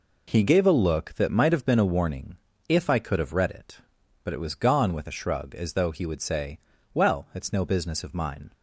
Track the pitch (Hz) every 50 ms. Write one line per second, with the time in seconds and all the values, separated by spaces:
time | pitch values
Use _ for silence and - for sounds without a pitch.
0 | _ _ _ _ _ - - 113 104 107 156 190 190 196 170 127 92 87 80 78
1 | - - - - 104 - 87 107 135 165 170 143 - - 120 113 104 92 85 90
2 | 85 82 71 65 - - - - _ _ _ _ _ - 160 175 170 - 139 113
3 | - - 101 85 78 67 80 90 92 - - - - - - - _ _ _ _
4 | _ _ _ _ _ 92 78 65 80 78 - _ - 120 147 147 120 95 85 78
5 | 73 - - - - 90 76 67 69 67 - - 85 82 - 95 90 85 78 -
6 | 87 80 78 73 - - 80 76 71 71 80 - _ _ _ _ _ _ _ 147
7 | 185 185 92 71 - _ - 92 - - - 98 90 - 98 90 80 82 80 -
8 | - 76 71 87 80 73 69 73 71 - _ _